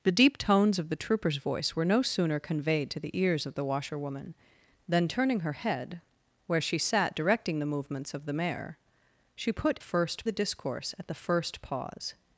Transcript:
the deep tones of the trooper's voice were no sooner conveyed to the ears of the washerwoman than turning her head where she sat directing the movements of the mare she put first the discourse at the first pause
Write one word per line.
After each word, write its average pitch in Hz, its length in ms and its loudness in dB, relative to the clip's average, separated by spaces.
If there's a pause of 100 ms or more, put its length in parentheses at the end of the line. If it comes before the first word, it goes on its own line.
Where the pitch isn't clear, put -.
the 190 80 6
deep 254 260 8
tones 202 420 4
of 160 100 -4
the 160 60 -2
trooper's 170 420 0
voice - 380 -4
were 165 100 0
no 202 160 4
sooner 165 380 0
conveyed 151 520 0
to - 80 -6
the 156 140 -8
ears 180 320 2
of 135 80 -8
the 143 100 -4
washerwoman 139 720 -4 (540)
than 170 200 4
turning 247 340 0
her 156 120 -2
head 165 480 -4 (460)
where 165 140 2
she - 160 -2
sat 190 380 0
directing 160 440 0
the 147 60 -2
movements 143 480 -4
of 147 120 -8
the 147 80 -4
mare 160 440 -4 (580)
she - 160 -2
put 208 280 0
first - 480 -2
the 226 100 -2
discourse - 680 -4
at - 100 -12
the 160 60 -6
first - 480 -2
pause - 520 -8 (240)